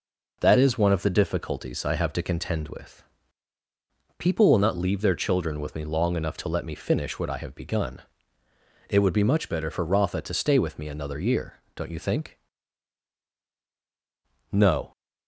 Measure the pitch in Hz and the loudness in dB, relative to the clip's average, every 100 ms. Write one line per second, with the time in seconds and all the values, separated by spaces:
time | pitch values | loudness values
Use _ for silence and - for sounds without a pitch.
0 | _ _ _ _ 90 110 135 117 101 98 | _ _ _ _ 4 6 4 4 2 4
1 | 101 92 98 90 - 69 65 60 76 76 | 2 2 2 -2 -4 -6 -6 -6 -2 0
2 | 80 87 - 87 - 80 76 - - - | 0 -2 -2 -4 -2 -4 -4 -10 -14 -20
3 | _ _ _ _ _ _ _ _ _ _ | _ _ _ _ _ _ _ _ _ _
4 | _ _ 170 185 196 110 98 82 92 98 | _ _ -2 4 6 6 4 0 -2 0
5 | 101 85 - 92 80 73 73 80 78 80 | 0 0 0 0 0 -4 -6 -6 -4 0
6 | 87 85 80 - 85 85 78 76 - 143 | 0 0 -4 -6 -4 -4 -4 -10 -2 -2
7 | 73 - 80 67 71 - 82 110 69 65 | -2 -6 -6 -6 -8 -12 -4 -4 -4 -8
8 | - _ _ _ _ _ _ _ _ 101 | -20 _ _ _ _ _ _ _ _ 2
9 | 98 98 104 156 - 82 78 - 82 98 | 4 2 2 0 -2 -4 -4 -4 0 2
10 | 98 - - 87 - 139 80 - 76 73 | 2 -2 -6 -4 2 2 0 -4 -8 -6
11 | 71 71 101 113 - _ _ - 76 85 | -6 -4 -2 -2 -4 _ _ -10 -8 -4
12 | - 123 - _ _ _ _ _ _ _ | -2 -2 -4 _ _ _ _ _ _ _
13 | _ _ _ _ _ _ _ _ _ _ | _ _ _ _ _ _ _ _ _ _
14 | _ _ _ _ _ 101 101 73 - _ | _ _ _ _ _ 4 4 4 -4 _
15 | _ _ | _ _